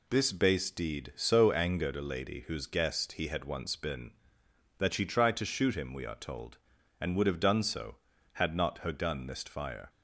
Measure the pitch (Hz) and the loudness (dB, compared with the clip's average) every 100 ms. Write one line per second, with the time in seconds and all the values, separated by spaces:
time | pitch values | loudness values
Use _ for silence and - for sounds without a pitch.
0 | _ 127 135 90 95 92 - - 82 73 | _ 0 0 4 4 4 0 -4 -4 -4
1 | - - - 113 110 71 87 90 76 69 | -8 -6 4 6 6 6 2 2 0 -2
2 | 71 64 65 69 69 78 67 87 80 - | -4 -6 -6 -10 -6 -6 -2 0 0 0
3 | - - 76 76 67 69 - - 78 65 | -6 -6 -4 -4 -4 -6 -6 -6 -6 -6
4 | 58 - _ _ _ _ _ _ 95 - | -10 -16 _ _ _ _ _ _ 0 0
5 | 92 - 117 110 101 - 135 92 65 67 | 0 4 4 2 -6 0 0 0 -6 -6
6 | 58 57 - 62 58 - _ _ _ _ | -8 -8 -10 -8 -10 -16 _ _ _ _
7 | 87 90 101 85 98 107 104 - 53 - | -2 2 2 4 4 4 0 -4 -8 -12
8 | _ _ _ - 87 82 85 - 85 71 | _ _ _ -2 0 2 0 0 -6 -2
9 | 85 71 64 65 - 76 69 55 - _ | -2 -2 -6 -10 -10 -8 -8 -8 -14 _